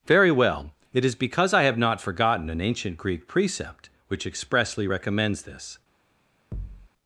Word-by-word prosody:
Very 195 -3 +7
well! 80 - +1 0.2
It 130 0 +2
is 130 - +2
because 165 +10 0
I - - +7
have 135 -4 +3
not 115 -3 +1
forgotten 100 -3 0
an 80 0 -6
ancient 105 -2 -3
Greek 90 -2 -6
precept 190 +2 -3 0.2
which - - -6
expressly 105 -2 -1
recommends 100 +2 -2
this. - - -15
115 Hz, 145 wpm, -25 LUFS, 95-130 Hz, 0.2 s, Very